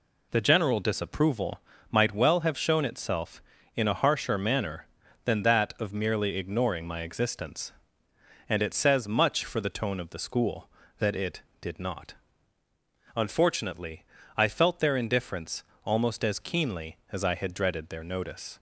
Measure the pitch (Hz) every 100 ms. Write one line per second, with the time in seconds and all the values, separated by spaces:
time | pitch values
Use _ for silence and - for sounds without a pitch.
0 | _ _ _ 120 107 170 156 110 95 -
1 | - - 156 110 87 - _ - - 110
2 | 107 101 131 175 160 139 - 160 135 -
3 | - 87 85 - - _ _ - 107 98
4 | 139 151 - 101 101 131 87 78 - _
5 | - _ - 110 110 113 104 - 104 104
6 | 110 110 101 92 92 107 123 87 85 85
7 | 82 - 123 - 80 - - - _ _
8 | _ _ _ - - 107 104 - 143 139
9 | 104 113 160 - - 113 98 - 104 95
10 | 85 80 - 123 113 87 - - - _
11 | 104 98 92 - _ _ - - 92 85
12 | - - _ _ _ _ _ _ _ _
13 | _ - 107 - 170 - 104 85 85 80
14 | _ - - - 110 - 175 - 151 131
15 | 113 127 - 92 80 - _ _ - 110
16 | 117 - 110 101 - 170 147 87 80 -
17 | _ 95 92 87 92 90 95 82 80 82
18 | 82 92 87 - - -